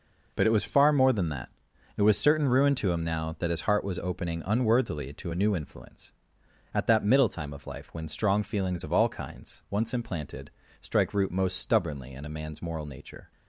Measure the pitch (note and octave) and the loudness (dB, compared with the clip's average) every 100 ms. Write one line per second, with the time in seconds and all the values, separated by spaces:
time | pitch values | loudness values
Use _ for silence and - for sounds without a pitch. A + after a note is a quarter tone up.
0 | _ _ _ - G2+ A2 - C#3 D3 D3 | _ _ _ 0 2 2 2 4 4 4
1 | C3 A2 E2+ C2+ - _ _ _ _ - | 4 2 0 -2 -8 _ _ _ _ 2
2 | G#2 G2+ D3 D#3 C#3 B2+ C#3+ C#3 G2 E2+ | 4 6 4 4 2 4 4 2 0 0
3 | E2 E2 D#2+ E2 E2+ E2 - G#2 G2 F2 | 0 -2 -2 -2 -2 0 0 0 0 -4
4 | F2+ F2 F2 E2 E2+ A2+ A2+ A#2+ B2+ D2+ | -4 -2 -2 -4 0 0 2 2 2 -4
5 | C2+ C#2+ F2 E2+ G#2 F#2 C#2+ C2+ - - | -4 -6 -4 0 2 0 -4 -10 -16 -16
6 | - _ _ _ _ _ _ G#2 A2 A2 | -20 _ _ _ _ _ _ -2 2 2
7 | G#2 C3 A#2+ - D2 C#2+ - C2 - E2 | 4 4 4 0 -6 -6 -8 -10 -8 -6
8 | D#2+ - G#2 G#2 G#2 G2+ F#2 F2 D#2 E2+ | -6 0 2 2 0 -2 0 -2 0 2
9 | A2+ - C#2 B1 - - _ G2+ A2+ A#2+ | 2 -2 -8 -10 -14 -18 _ -2 0 -4
10 | - E2+ D2+ C#2 C#2 _ _ _ - A2 | -4 -4 -4 -8 -10 _ _ _ 0 0
11 | F#2+ G2+ F#2+ F#2 F#2 - - A2+ D#2 C#2+ | 2 2 0 2 0 -2 0 0 0 -8
12 | B1+ C2 D2 D#2 D#2 D2+ E2+ D#2+ D2+ C2+ | -8 -8 -6 -6 -6 -6 -6 -4 -6 -10
13 | - - - _ | -12 -16 -16 _